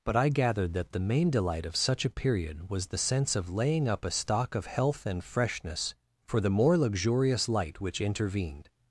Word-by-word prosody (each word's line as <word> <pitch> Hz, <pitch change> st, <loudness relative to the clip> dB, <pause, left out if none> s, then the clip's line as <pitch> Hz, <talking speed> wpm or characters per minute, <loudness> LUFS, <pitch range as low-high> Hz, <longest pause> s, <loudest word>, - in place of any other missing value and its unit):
But 115 Hz, -, -2 dB
I 125 Hz, +5 st, +5 dB
gathered 115 Hz, -, +1 dB
that 90 Hz, -1 st, -5 dB
the -, -, -2 dB
main 130 Hz, -, +2 dB
delight 85 Hz, -, 0 dB
of 85 Hz, +1 st, -9 dB
such 130 Hz, +9 st, +2 dB
a -, -, +2 dB
period 90 Hz, -, -3 dB
was 95 Hz, -1 st, -3 dB
the 95 Hz, -, -7 dB
sense 130 Hz, +8 st, +2 dB
of 90 Hz, -4 st, -4 dB
laying 145 Hz, +7 st, +1 dB
up 105 Hz, -4 st, -2 dB
a 95 Hz, -, -3 dB
stock 120 Hz, +6 st, 0 dB
of 105 Hz, -6 st, -3 dB
health 140 Hz, +4 st, -1 dB
and 95 Hz, -4 st, -4 dB
freshness 120 Hz, +2 st, -2 dB, 0.3 s
for 115 Hz, -, 0 dB
the 100 Hz, -, +1 dB
more 110 Hz, -, +5 dB
luxurious 120 Hz, -, +2 dB
light 105 Hz, -9 st, -2 dB
which 95 Hz, 0 st, -4 dB
intervened. 100 Hz, -7 st, -3 dB
105 Hz, 200 wpm, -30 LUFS, 95-130 Hz, 0.3 s, I